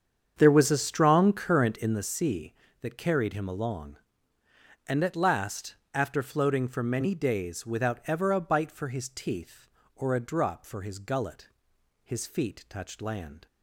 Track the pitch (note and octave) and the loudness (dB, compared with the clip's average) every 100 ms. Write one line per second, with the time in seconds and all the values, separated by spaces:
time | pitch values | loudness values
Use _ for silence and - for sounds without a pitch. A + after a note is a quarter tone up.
0 | _ _ _ - D3+ D3 C3+ D3 - - | _ _ _ 6 8 10 6 0 -2 2
1 | D#3 D#3+ G3 G3+ - E3 A#2 A2 A2 G#2+ | 6 8 6 2 2 4 4 0 -2 -2
2 | - - E3 F2+ D#2 _ _ _ A#2+ - | -4 -2 -2 -2 -8 _ _ _ -12 -6
3 | E3+ D#3 G#2+ F#2+ F#2+ F#2 A#2 F#2 D2 D2 | -2 0 0 -2 -6 -4 -4 -4 -10 -18
4 | _ _ _ _ _ _ - - - C#3 | _ _ _ _ _ _ -20 -20 -4 -2
5 | F3 E3 F#3 B2+ G2 - - - _ C#3 | 0 2 2 2 -2 -8 -14 -20 _ -4
6 | C#3 D3 B2+ D3 C#3+ C3+ B2+ C3 A#2+ B2+ | -2 -2 -4 0 0 0 -2 -4 -2 -2
7 | D#3+ F3 C#3+ G#2 F2 E2 A#2 A2+ B2 A#2+ | -2 -2 0 0 -4 -8 -6 -2 0 -2
8 | - D#3+ F#3+ G3 E3+ D#3 D#3 - C#3+ C3 | -6 -2 0 0 0 0 0 -8 -6 -6
9 | B2 - - F#2 E2 - _ _ _ - | -8 -10 -6 -6 -8 -20 _ _ _ -8
10 | C3+ B2+ A#2+ D#3+ B2 E2 - G#2+ G2+ F#2+ | -2 -2 -2 -2 -2 -4 -12 -10 -10 -10
11 | G2 C3+ F#2+ - - _ _ _ _ _ | -6 -4 -4 -8 -20 _ _ _ _ _
12 | _ A#2+ - - A#2 - - G2+ F2 - | _ -8 -6 -4 -4 -6 -14 -12 -12 -8
13 | G#2 G#2+ D#2 D2+ _ _ | -8 -8 -10 -16 _ _